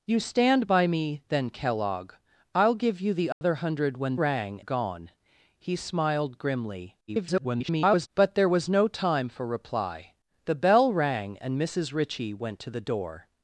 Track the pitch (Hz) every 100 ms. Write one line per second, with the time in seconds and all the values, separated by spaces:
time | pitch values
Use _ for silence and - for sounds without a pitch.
0 | - 226 - - 247 269 202 185 175 165
1 | 156 147 _ 147 123 - 135 110 104 92
2 | 92 - _ _ _ 180 214 220 233 180
3 | 202 175 165 - 175 156 165 151 147 127
4 | 135 131 147 131 101 101 110 127 107 87
5 | 85 _ _ _ _ _ - 180 - 175
6 | 156 147 147 123 139 131 110 95 90 _
7 | - 107 170 185 127 120 127 160 180 180
8 | - - 196 - 190 180 170 196 214 -
9 | 185 147 123 - 120 117 - 120 95 82
10 | 90 _ _ _ - 147 180 220 262 185
11 | 143 120 101 98 123 135 165 185 147 147
12 | 147 - 110 104 113 101 - 117 107 110
13 | 87 80 _ _